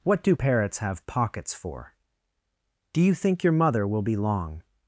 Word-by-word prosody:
'What 200 -1 +2
do 190 -3 +5
parrots 125 - +1
have 95 -5 -6
pockets - - -3
for?' - - -12 1.0
'Do 160 - +1
you 185 +1 +5
think 185 +1 -1
your 175 -2 +4
mother 155 -10 +3
will 105 +1 -1
be 110 +1 -1
long?' 95 -6 -3
115 Hz, 170 wpm, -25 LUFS, 100-170 Hz, 1.0 s, do